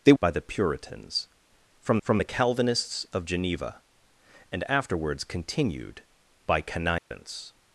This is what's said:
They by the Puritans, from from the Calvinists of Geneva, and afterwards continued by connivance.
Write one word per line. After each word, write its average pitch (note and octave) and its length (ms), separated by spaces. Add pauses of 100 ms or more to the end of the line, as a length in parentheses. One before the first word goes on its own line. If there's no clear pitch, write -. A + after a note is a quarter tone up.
They C#3+ 180
by F2 100
the E2 100
Puritans, - 840 (540)
from A2+ 200
from G#2+ 180
the F#2+ 60
Calvinists B2 880
of F#2 100
Geneva, F2 520 (760)
and F#2 160
afterwards D#2+ 560
continued E2+ 760 (460)
by D#2 140
connivance. - 920 (200)